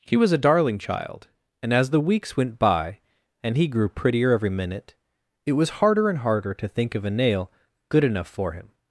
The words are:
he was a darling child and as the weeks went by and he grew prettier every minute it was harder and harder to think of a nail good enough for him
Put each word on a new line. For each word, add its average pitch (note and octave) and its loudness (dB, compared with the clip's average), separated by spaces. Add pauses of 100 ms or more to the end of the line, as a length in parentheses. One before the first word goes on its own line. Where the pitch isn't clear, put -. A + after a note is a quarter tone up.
he - 0
was A3+ 4
a E3 2
darling C#3+ 2
child - -8 (360)
and A#2 0
as C3 2
the D#3+ 4
weeks F#3+ -2
went B2+ -2
by F2+ 0 (440)
and A2+ -4
he E3 2
grew A2+ 0
prettier A#2+ 0
every G#2+ 2
minute F#2+ -6 (500)
it D3 0
was D#3 0
harder G#3+ 2
and F3 -4
harder G#2+ -2
to - -8
think A#2 -4
of G2+ -6
a G2+ -2
nail G#2 0 (380)
good D3+ 4
enough G2+ -2
for F#2 -6
him E2 -16 (180)